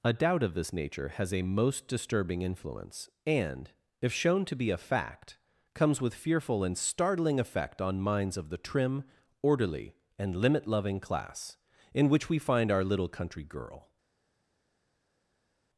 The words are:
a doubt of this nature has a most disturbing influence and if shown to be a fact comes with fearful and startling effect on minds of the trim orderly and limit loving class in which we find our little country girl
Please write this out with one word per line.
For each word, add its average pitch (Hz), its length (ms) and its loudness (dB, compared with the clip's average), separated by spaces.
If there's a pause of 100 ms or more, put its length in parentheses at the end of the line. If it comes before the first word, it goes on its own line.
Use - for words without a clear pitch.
a 120 100 2
doubt 165 280 2
of 90 140 0
this 82 180 -2
nature 71 360 -4
has 90 220 -4
a 92 120 0
most 104 440 0
disturbing 95 540 -2
influence 65 640 -6 (160)
and 85 460 -2 (320)
if 123 100 0
shown 185 340 2
to 165 100 -6
be 123 160 0
a 87 60 2
fact - 600 -6 (380)
comes 147 260 4
with 120 140 0
fearful 139 480 0
and 90 120 0
startling 170 640 0
effect 95 440 -2
on 95 180 0
minds 101 340 0
of 80 140 -6
the 87 80 -4
trim 135 460 -2 (400)
orderly 95 500 2 (240)
and 95 180 -2
limit 127 300 4
loving 101 340 0
class - 580 -6 (360)
in 143 160 4
which 147 200 4
we 160 100 2
find 117 320 2
our 95 120 4
little 95 260 2
country 85 340 -8
girl 69 480 -12 (1900)